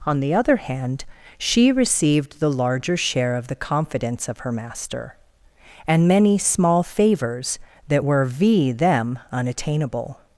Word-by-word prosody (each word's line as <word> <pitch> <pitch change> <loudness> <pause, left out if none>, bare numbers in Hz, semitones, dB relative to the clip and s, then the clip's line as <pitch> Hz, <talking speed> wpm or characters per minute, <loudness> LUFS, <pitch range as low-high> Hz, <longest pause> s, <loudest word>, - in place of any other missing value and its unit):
On 150 -2 0
the 140 +3 -1
other 250 +7 +3
hand, 130 - -7 0.3
she 245 +3 +4
received 155 - +2
the 155 - +1
larger 130 +5 -1
share 125 -7 0
of 125 0 -6
the 135 - -7
confidence 140 -4 -4
of 125 -2 -8
her 125 - -7
master, 115 0 -9 0.7
and 165 +2 +4
many 200 +2 +5
small 175 -2 +3
favors 150 - -1 0.3
that 145 -1 +1
were 140 -1 +2
v 155 - +2
them 125 -3 0
unattainable. 125 +3 -4
145 Hz, 140 wpm, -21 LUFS, 125-175 Hz, 0.7 s, many